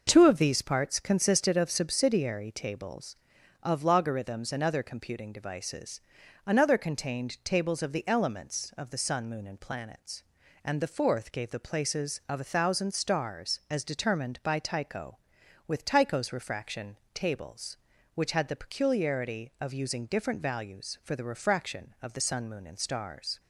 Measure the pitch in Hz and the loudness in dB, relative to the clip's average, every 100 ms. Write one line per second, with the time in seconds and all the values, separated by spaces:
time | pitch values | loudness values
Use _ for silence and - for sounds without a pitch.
0 | - 320 339 180 151 131 - 131 147 - | 10 12 12 10 4 2 0 0 0 -4
1 | - 196 - 190 - 175 170 - 160 - | 0 2 4 4 4 2 0 0 -2 2
2 | 269 214 131 104 107 - 117 101 98 62 | 4 4 0 -4 -8 -6 -6 -6 -8 -10
3 | - - _ _ - _ 175 156 156 175 | -14 -20 _ _ -20 _ -2 2 6 4
4 | 151 131 123 113 117 139 156 156 - 120 | 4 -2 -2 -6 -4 0 0 0 -4 -8
5 | - 113 107 104 98 92 - - 80 - | -8 -8 -8 -10 -10 -8 -8 -10 -12 -16
6 | _ - - - - 220 285 247 - 147 | _ -20 -20 -14 2 4 6 4 2 -4
7 | 139 123 123 - - 185 170 165 147 156 | -4 -4 -6 -8 0 2 2 -2 -2 -4
8 | - 233 160 101 67 - - - 135 - | 0 2 2 -2 -8 -8 -8 -10 -8 -4
9 | - 135 113 113 101 98 - 127 110 - | -2 -2 -4 -8 -10 -12 -10 -8 -8 -14
10 | - - _ _ - - - 147 156 - | -14 -14 _ _ -20 -10 -4 -2 -2 2
11 | 285 117 - - 120 120 - 156 143 151 | 2 2 -2 -6 -6 -6 -4 -2 0 -2
12 | 143 - - 139 135 175 175 185 196 - | -4 -6 -6 -6 -2 2 2 2 -2 -2
13 | - 180 117 87 92 - _ 151 - 151 | 0 0 0 -8 -6 -8 _ -4 -4 -2
14 | 226 175 123 123 165 156 - 160 143 98 | 0 0 -2 -4 -2 -2 0 -4 -4 -8
15 | 73 - _ _ - - - 156 - 285 | -10 -14 _ _ -20 -20 -6 -4 4 4
16 | 277 139 120 127 - 107 - - 104 104 | 4 0 -2 -8 -6 -8 -6 -8 -8 -12
17 | _ - 110 - 71 60 - - _ _ | _ -4 -2 -2 -6 -12 -14 -14 _ _
18 | _ - 160 165 143 147 - - 277 247 | _ -2 0 2 0 -4 -8 0 2 4
19 | 156 135 120 113 117 _ 135 135 131 123 | 2 0 -2 -6 -10 _ -6 -4 -4 -4
20 | 117 202 - - 147 120 104 95 - - | -2 -2 -2 -2 -2 -4 -6 -10 -12 -12
21 | - 139 120 117 - 185 - 101 85 - | -6 -6 -4 -2 2 2 0 -10 -12 -12
22 | 123 131 - 127 113 104 90 98 - 123 | -10 -4 -2 -2 -6 -10 -14 -8 -4 -4
23 | 98 71 - - | -6 -10 -10 -10